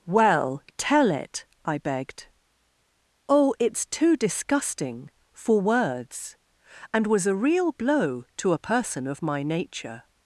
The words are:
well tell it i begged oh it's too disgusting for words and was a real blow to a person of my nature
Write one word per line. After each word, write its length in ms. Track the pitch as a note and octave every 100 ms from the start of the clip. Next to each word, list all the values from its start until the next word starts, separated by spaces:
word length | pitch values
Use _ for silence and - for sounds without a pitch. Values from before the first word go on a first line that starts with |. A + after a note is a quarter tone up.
| -
well 560 | G3+ A3 D#3+ C3 C3+ - -
tell 340 | - D4 B3
it 340 | D3 - - - _
i 140 | - D3
begged 520 | D3+ C3 C3+ - - _ _ _ _ _ _ _ _ _ -
oh 240 | C#4+ C4+ -
it's 260 | A#3+ -
too 320 | - - E4 D#4
disgusting 960 | G#3 - - C#4+ - - C3+ A#2 C#3 _ _
for 300 | - - G#3+
words 760 | F#3+ A#3+ F#3+ B2+ A#2 - - - _ _ _ - -
and 140 | A3
was 220 | G#3+ G#3+ F#3+
a 80 |
real 380 | G3 C4+ F4 F4
blow 520 | - A#3+ D4 E3 B2 - -
to 160 | F#3+
a 120 | D#3+
person 400 | - A#3+ A3 -
of 160 | C3+ C#3+
my 220 | D#3+ C#3+
nature 640 | C#3+ E3 - - - A2+ _ _